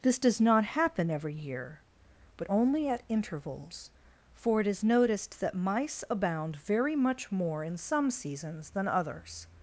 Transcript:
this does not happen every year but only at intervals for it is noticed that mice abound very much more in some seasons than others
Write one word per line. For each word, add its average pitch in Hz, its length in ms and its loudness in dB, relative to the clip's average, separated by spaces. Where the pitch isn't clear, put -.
this 254 160 4
does 247 240 4
not 220 240 6
happen 208 460 0
every 151 240 -4
year 139 460 -10
but - 120 -8
only 262 400 4
at 254 220 -2
intervals 156 800 -4
for 220 280 2
it 202 60 2
is 202 140 0
noticed 226 600 2
that 190 140 -2
mice 196 540 -2
abound 165 460 -2
very 233 400 -2
much 254 380 0
more 165 320 -2
in 170 120 -6
some 294 320 0
seasons 156 600 -8
than 196 180 -2
others - 600 -4